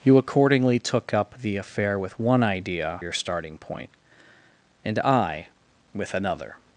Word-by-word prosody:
You 135 -1 +9
accordingly 130 -2 +4
took 120 0 -2
up 105 +1 0
the 105 -2 -2
affair 100 0 -2
with 95 +3 -8
one 125 +2 +4
idea 90 -5 -2
your 85 -1 -9
starting 80 -3 -4
point, - - -12 0.9
and 110 0 -3
I 130 -4 +1 0.5
with - - -7
another. - - -4
105 Hz, 140 wpm, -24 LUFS, 95-125 Hz, 0.9 s, You